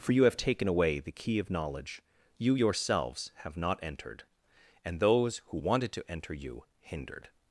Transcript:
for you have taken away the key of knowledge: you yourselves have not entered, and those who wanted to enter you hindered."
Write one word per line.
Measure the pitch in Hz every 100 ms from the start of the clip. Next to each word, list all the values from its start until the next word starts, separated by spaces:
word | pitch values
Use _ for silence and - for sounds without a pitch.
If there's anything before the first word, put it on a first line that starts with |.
for | -
you | 127
have | 123
taken | - - 123 98
away | 87 82 73
the | 78
key | - - 110
of | 95
knowledge: | 87 78 67 - - _ _ _ _
you | 117
yourselves | 131 110 - - 98 62 65 - -
have | 82 80
not | 87 92
entered, | 80 76 - 57 - _ _ _ - _
and | 87 85
those | 104 120 120 - -
who |
wanted | 82 85 127 120
to | - -
enter | 82 -
you | 78 67 58 _ _
hindered." | - 80 65 - - _ _